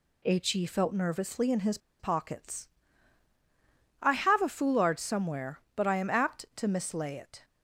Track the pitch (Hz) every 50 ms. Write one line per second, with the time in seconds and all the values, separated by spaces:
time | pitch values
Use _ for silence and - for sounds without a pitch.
0 | _ _ _ _ _ 185 185 180 - - - 190 180 165 - 196 190 - - 190
1 | 180 175 165 190 190 - - - 240 254 254 220 185 214 208 - _ _ _ _
2 | - - 175 160 - - - - _ - - - - _ _ _ _ _ _ _
3 | _ _ _ _ _ _ _ _ _ _ _ _ _ _ _ _ _ _ _ _
4 | - 277 269 - - 381 415 403 392 294 - - 285 277 262 240 185 170 160 -
5 | - - 226 202 190 170 147 139 131 131 147 - _ _ _ - 202 196 190 190
6 | 190 196 - 233 262 311 - - - _ _ - - 208 185 185 - - - 165
7 | 151 143 139 131 - _ - - - _ _ _